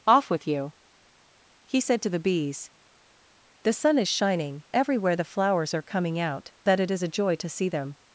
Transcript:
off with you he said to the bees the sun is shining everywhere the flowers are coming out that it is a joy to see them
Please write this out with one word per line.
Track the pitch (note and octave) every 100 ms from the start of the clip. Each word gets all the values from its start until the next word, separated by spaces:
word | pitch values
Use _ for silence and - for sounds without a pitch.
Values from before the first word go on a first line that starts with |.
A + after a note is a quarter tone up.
| -
off | B3+ -
with | E3 -
you | C#3+ C#3+ - _ _ _ _ _ _ _ _
he | _ C4
said | - A#3+
to | G#3
the | F3
bees | F#3 F3 C#3+ C#3 - _ _ _ _ _ _ _ _ _
the | A3
sun | A3+ D4+ D4
is | G3
shining | - G3 F3+ D3 C#3+ -
everywhere | B3 C#4 B3+ F#3 F3
the |
flowers | E3 - G3 F#3 D#3
are | D#3+
coming | - F#3+ F3 E3
out | E3+ C#3 - _
that | - F#3+
it | F#3
is | F#3+
a | F3
joy | F3+ G3+ E3
to | E3+
see | - F#3
them | D#3 C#3 C#3+ _